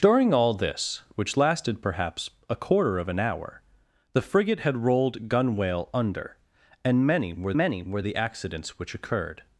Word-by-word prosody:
During 225 +2 +7
all 120 -1 +5
this, 95 - -2
which - - -2
lasted 145 - +2
perhaps - - -3 0.2
a - - 0
quarter 90 - +2
of 85 - -5
an 90 +1 -3
hour, 115 +2 -3 0.5
the 130 - +4
frigate 210 - +2
had 130 -6 0
rolled 125 -2 +2
gunwale 105 -8 0
under, 115 -7 -3 0.5
and 125 +1 +4
many 150 - +2
were 95 +3 -4
many 90 - +2
were 95 +3 -4
the 105 +1 -4
accidents 110 -8 -4
which - - -9
occurred. - - -5
115 Hz, 165 wpm, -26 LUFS, 95-130 Hz, 0.5 s, During